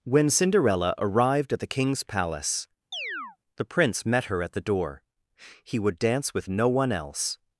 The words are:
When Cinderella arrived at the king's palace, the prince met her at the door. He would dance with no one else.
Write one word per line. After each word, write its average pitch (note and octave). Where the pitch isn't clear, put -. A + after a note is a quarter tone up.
When D3
Cinderella A#2+
arrived B2
at -
the G#2
king's C3+
palace, E2+
the A2
prince D3
met A#2+
her F2+
at E2+
the F#2
door. E2+
He B2
would G2
dance A#2+
with F#2+
no G#2+
one B2+
else. D2+